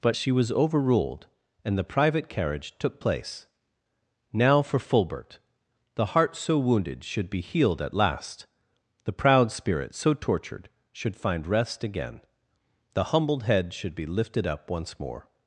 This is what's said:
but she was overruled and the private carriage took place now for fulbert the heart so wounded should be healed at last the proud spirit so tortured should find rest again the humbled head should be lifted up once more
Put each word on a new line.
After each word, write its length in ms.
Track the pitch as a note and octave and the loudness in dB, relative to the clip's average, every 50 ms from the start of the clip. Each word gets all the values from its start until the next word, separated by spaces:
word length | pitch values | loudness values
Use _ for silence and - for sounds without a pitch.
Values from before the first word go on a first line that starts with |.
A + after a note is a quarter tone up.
but 160 | - A#2+ A2+ | 2 2 0
she 160 | - - C3+ | 2 0 2
was 200 | B2+ B2+ A#2+ A2 | 2 2 2 2
overruled 760 | A#2 A#2+ D3+ D#3+ D#3+ D3 C3+ B2+ B2 G#2 D2+ C2 B1 - - _ _ _ _ _ _ _ _ | 2 2 2 2 2 0 2 4 4 2 2 0 -6 -10 -16 _ _ _ _ _ _ _ _
and 140 | - G2+ | -2 -2
the 60 | F#2+ F2+ | 0 -2
private 460 | - - C3+ D3 D#3 D3+ D#3+ C#3 - | 0 0 2 2 2 2 0 -4 -4
carriage 480 | - - F2 D2+ D2 D2+ - - _ | -4 -2 -2 -2 -2 -4 -8 -14 _
took 240 | _ - C#3+ - - | _ -4 -4 -4 -2
place 480 | - A2+ E2 B1 - - - - - _ _ _ _ _ _ _ _ _ _ _ _ _ _ _ _ _ | -2 -2 -2 -2 -6 -12 -16 -16 -20 _ _ _ _ _ _ _ _ _ _ _ _ _ _ _ _ _
now 300 | - A2 A#2+ C3 C#3+ D3 | 0 2 4 6 4 4
for 160 | C#3+ - - | 2 0 -2
fulbert 640 | B2+ - - - A#2 F#2+ D#2 D2 B1+ - _ - - _ _ _ _ _ _ _ _ _ _ _ | -4 0 4 4 4 4 2 -4 -10 -12 _ -20 -20 _ _ _ _ _ _ _ _ _ _ _
the 180 | - A2 G2+ - | -4 -4 0 2
heart 220 | E3 E3 - - | 2 2 2 -2
so 240 | - - - D#3+ D3 | -8 -2 0 0 2
wounded 440 | C3 B2 A#2+ G#2+ F2 D2 C2 B1+ - | 4 4 2 2 2 -2 -8 -10 -10
should 240 | - - A2 F#2+ | -6 -4 -4 -4
be 140 | F2 - F2+ | -2 -4 -6
healed 400 | F2 - - E3+ C#3+ G#2 E2 C2+ | -6 -4 0 2 2 2 2 0
at 140 | D2 C#2 - | -4 -4 0
last 500 | G2 G#2+ F2+ C#2+ - - - - - - _ _ _ _ _ _ _ _ _ _ _ _ | 2 2 2 0 -4 -10 -16 -18 -18 -20 _ _ _ _ _ _ _ _ _ _ _ _
the 120 | - G2 | -8 -6
proud 320 | - - C#3 C3+ C3 B2 G#2+ | 2 4 6 6 6 6 4
spirit 460 | - - - - F2+ D2 B1+ - - | 0 -4 -2 -2 -2 -2 -2 -6 -10
so 180 | - - D#3 D3+ | 0 0 0 0
tortured 560 | - - - G2 D#2+ - - - G2 - - _ _ _ _ | 0 0 -2 -2 -2 -2 -8 -14 -14 -16 -20 _ _ _ _
should 240 | _ - - A#2 F#2+ | _ -6 -6 -6 -6
find 320 | - - A2+ F2+ E2 D2+ | -2 -2 -2 -2 -2 -2
rest 360 | E2 G#2 A2 A2+ - - - - | 0 0 0 0 -2 -6 -8 -8
again 380 | G#2 G2 F2 C2 A#1+ A#1 A#1+ _ _ _ _ _ _ _ _ _ _ _ _ _ _ _ | -6 -4 -6 -6 -6 -10 -16 _ _ _ _ _ _ _ _ _ _ _ _ _ _ _
the 160 | G2 F#2+ - | -4 -2 2
humbled 320 | - D#3+ D#3 D3 D3 C3+ | 2 0 2 2 -2 -2
head 320 | A2 A2 A2 F#2+ F2+ F2 E2+ | 0 2 2 2 2 -2 -8
should 220 | - - F2+ D#2 | -8 -8 -8 -6
be 100 | E2+ D#2+ | -6 -6
lifted 400 | D2+ F2 G#2 A2+ - - A2+ F2 | -4 -2 -2 -2 -2 -2 -2 -2
up 240 | F2 D2+ - _ - | -2 -4 -6 _ -6
once 300 | F2+ E2+ E2 - - _ | -6 -6 -6 -8 -10 _
more 280 | D2 B1+ A#1+ A1+ - _ _ _ _ | -10 -10 -10 -12 -14 _ _ _ _